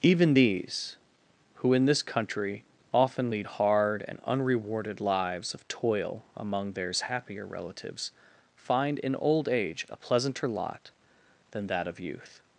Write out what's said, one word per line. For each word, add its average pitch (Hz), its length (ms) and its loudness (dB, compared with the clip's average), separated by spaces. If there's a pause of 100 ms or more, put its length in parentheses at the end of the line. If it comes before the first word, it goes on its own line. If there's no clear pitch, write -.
Even 170 300 6
these, - 640 2 (600)
who 127 180 2
in 127 100 4
this - 180 4
country 104 600 -4 (300)
often 127 400 2
lead 104 160 -2
hard 104 640 2
and - 180 -12
unrewarded 110 720 0
lives 92 540 0
of - 160 -14
toil 104 540 -2 (120)
among 101 380 -4
theirs 92 280 -4
happier 104 460 -8
relatives, 90 640 -10 (560)
find 139 320 2
in 135 160 -2
old 151 320 2
age 107 420 0
a - 80 -12
pleasanter 127 520 0
lot 92 420 -6 (600)
than 101 140 -4
that 90 200 -2
of 87 140 -8
youth. - 440 -10 (140)